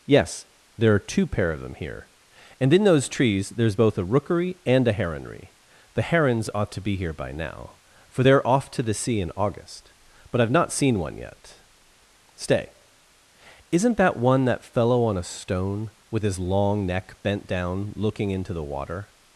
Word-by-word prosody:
"Yes; -, -, +3 dB, 0.3 s
there 110 Hz, -2 st, +6 dB
are -, -, +3 dB
two 195 Hz, -, -1 dB
pair 85 Hz, -, -1 dB
of 75 Hz, -, -7 dB
them 65 Hz, +1 st, -12 dB
here. -, -, -12 dB, 0.5 s
And 130 Hz, +4 st, +4 dB
in 190 Hz, +4 st, +7 dB
those 155 Hz, -, +6 dB
trees 100 Hz, -7 st, +1 dB
there's 115 Hz, -4 st, 0 dB
both 110 Hz, +1 st, +3 dB
a -, -, -2 dB
rookery 170 Hz, -, 0 dB
and 125 Hz, 0 st, +4 dB
a 115 Hz, -, +4 dB
heronry; 75 Hz, -10 st, -7 dB, 0.4 s
the -, -, 0 dB
herons 125 Hz, -10 st, +2 dB
ought 105 Hz, 0 st, -2 dB
to 100 Hz, -, -9 dB
be 100 Hz, +1 st, -3 dB
here 95 Hz, -4 st, -5 dB
by 65 Hz, -4 st, -10 dB
now, 80 Hz, +2 st, -11 dB, 0.3 s
for 130 Hz, -, -1 dB
they're 135 Hz, +2 st, +6 dB
off 135 Hz, 0 st, +2 dB
to -, -, -4 dB
the 110 Hz, -, -2 dB
sea 105 Hz, +1 st, -1 dB
in 85 Hz, -, -6 dB
August, -, -, -6 dB, 0.3 s
but 125 Hz, -, -2 dB
I've 120 Hz, -1 st, +3 dB
not -, -, +3 dB
seen 130 Hz, -8 st, +2 dB
one 75 Hz, -7 st, -7 dB
yet. -, -, -17 dB, 0.7 s
Stay! -, -, -1 dB, 1.0 s
isn't 225 Hz, +7 st, +3 dB
that 185 Hz, -, +4 dB
one 130 Hz, +2 st, +4 dB
that 120 Hz, -, 0 dB
fellow 120 Hz, 0 st, +2 dB
on 110 Hz, -4 st, +1 dB
a 90 Hz, -, -4 dB
stone, 100 Hz, +4 st, -5 dB, 0.2 s
with 110 Hz, -1 st, -2 dB
his 100 Hz, -3 st, -2 dB
long 100 Hz, +2 st, 0 dB
neck 90 Hz, 0 st, -5 dB
bent 100 Hz, -1 st, -3 dB
down, 95 Hz, +1 st, -4 dB
looking 105 Hz, +1 st, -3 dB
into 95 Hz, -1 st, -5 dB
the 80 Hz, -2 st, -7 dB
water?" 70 Hz, -1 st, -9 dB
105 Hz, 185 wpm, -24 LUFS, 95-130 Hz, 1.0 s, in